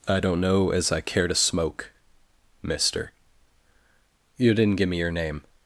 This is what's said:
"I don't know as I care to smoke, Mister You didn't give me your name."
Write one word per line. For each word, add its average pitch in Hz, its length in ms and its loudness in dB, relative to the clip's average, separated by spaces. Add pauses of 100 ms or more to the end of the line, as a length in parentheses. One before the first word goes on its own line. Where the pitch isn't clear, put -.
"I 95 120 2
don't 90 220 0
know 92 300 2
as 87 200 0
I 85 80 0
care 90 280 -2
to 85 80 -2
smoke, - 560 -2 (720)
Mister - 480 -4 (1200)
You 117 200 4
didn't 104 220 4
give 92 120 2
me 87 80 -2
your 85 140 -2
name." 80 320 -4 (220)